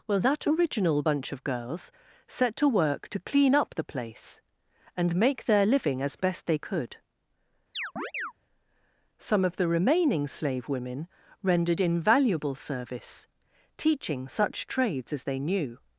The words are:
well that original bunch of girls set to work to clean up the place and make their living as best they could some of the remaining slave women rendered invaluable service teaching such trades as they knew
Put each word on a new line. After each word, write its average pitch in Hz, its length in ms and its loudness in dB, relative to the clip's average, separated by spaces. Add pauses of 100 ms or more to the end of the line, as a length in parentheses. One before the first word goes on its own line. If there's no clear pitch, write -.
well 202 140 2
that 269 260 2
original 202 560 2
bunch 143 320 0
of 127 100 -10
girls 127 480 -6 (360)
set - 300 -2
to 294 120 4
work 160 400 0
to 156 100 -6
clean 277 360 4
up - 200 0
the 160 80 -2
place - 580 -8 (540)
and 175 200 0
make 247 300 2
their 202 200 4
living 165 360 2
as 139 140 -2
best - 320 -2
they 156 120 2
could 147 400 -4 (2250)
some 190 260 0
of 180 120 0
the 175 120 2
remaining 185 600 2
slave 131 400 -4
women 127 400 -4 (340)
rendered 175 380 2
invaluable 170 760 2
service - 720 -8 (480)
teaching 151 520 -2
such - 380 -2
trades 190 460 -2
as 143 120 -4
they 135 160 -2
knew 147 400 -2 (180)